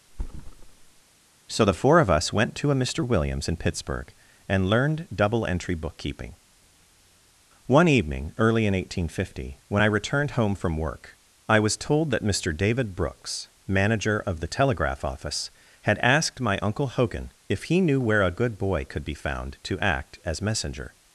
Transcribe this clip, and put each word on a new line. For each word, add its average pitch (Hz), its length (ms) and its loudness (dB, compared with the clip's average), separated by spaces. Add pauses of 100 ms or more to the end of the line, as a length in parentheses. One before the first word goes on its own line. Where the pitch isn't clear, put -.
(1500)
So 120 140 2
the 98 80 4
four 143 260 6
of 110 120 4
us 78 200 4
went 117 260 0
to 143 120 0
a 143 60 2
Mister 131 280 -2
Williams 73 460 0
in 85 80 -2
Pittsburgh - 560 -6 (340)
and 95 220 2
learned 147 440 2
double 104 340 0
entry 90 260 -2
bookkeeping. 73 640 -8 (1300)
One 151 220 6
evening, 78 500 2
early 113 300 4
in 98 80 2
eighteen 90 340 -4
fifty, 67 480 -8 (100)
when 104 160 2
I 107 180 4
returned 143 340 -2
home 101 240 0
from 85 200 -2
work, 78 400 -8 (320)
I 110 120 6
was 107 160 2
told 151 340 0
that - 140 0
Mister 98 280 0
David 101 440 -2
Brooks, - 520 -8 (200)
manager 104 580 2
of 87 140 -4
the 82 80 -6
telegraph 80 560 0
office, - 480 -8 (300)
had 107 200 0
asked 143 380 2
my 104 240 0
Uncle 117 240 -2
Hogan 87 440 -2 (160)
if 101 160 -4
he 170 160 2
knew 143 200 2
where 107 240 4
a 87 80 2
good 113 260 -2
boy 92 260 -2
could - 200 -8
be 76 100 -6
found 67 480 -6
to - 160 -6
act 73 460 -2
as 82 180 -4
messenger. 76 540 -6 (180)